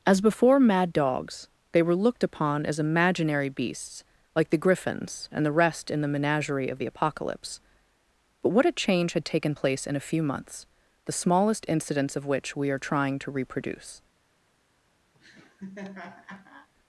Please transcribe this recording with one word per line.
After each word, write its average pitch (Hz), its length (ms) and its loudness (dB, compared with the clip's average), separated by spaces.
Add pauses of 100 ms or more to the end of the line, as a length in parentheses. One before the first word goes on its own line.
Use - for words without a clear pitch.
As 190 160 4
before 240 400 6
mad 185 340 4
dogs, 131 540 -2 (260)
they 170 100 6
were 170 120 4
looked 214 280 2
upon 151 420 0
as 151 140 -2
imaginary 156 720 2
beasts, - 540 -8 (320)
like 160 140 2
the 165 80 2
griffins - 720 -2
and 151 140 0
the 151 60 0
rest 165 400 0
in 147 100 0
the 147 60 0
menagerie 143 640 -2
of 131 100 -8
the 123 80 -4
apocalypse. - 760 -6 (800)
But - 80 2
what 233 160 4
a 349 60 4
change 175 420 0
had 160 120 -2
taken 156 280 0
place 135 340 -2
in 143 120 -4
a 139 100 -8
few 160 160 -2
months, - 440 -6 (380)
the - 80 -6
smallest 190 540 2
incidents 147 480 -2
of 139 100 -6
which 143 300 -4
we 143 160 -2
are 135 80 -2
trying 139 400 -2
to 135 120 -10
reproduce! - 680 -8 (3000)